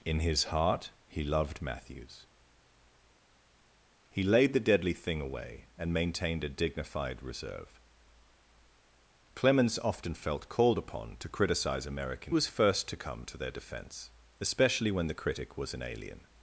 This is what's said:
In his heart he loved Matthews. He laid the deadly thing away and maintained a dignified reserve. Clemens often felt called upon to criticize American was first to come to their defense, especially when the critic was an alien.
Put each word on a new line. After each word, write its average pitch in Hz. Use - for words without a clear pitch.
In 80
his 78
heart 82
he -
loved 76
Matthews. 62
He 98
laid 123
the 127
deadly 98
thing 80
away 62
and 85
maintained 82
a 73
dignified 71
reserve. 52
Clemens 127
often 90
felt 76
called 117
upon 57
to 85
criticize 78
American 69
was 156
first -
to -
come 60
to -
their 64
defense, -
especially 117
when 90
the 76
critic -
was 67
an 64
alien. 55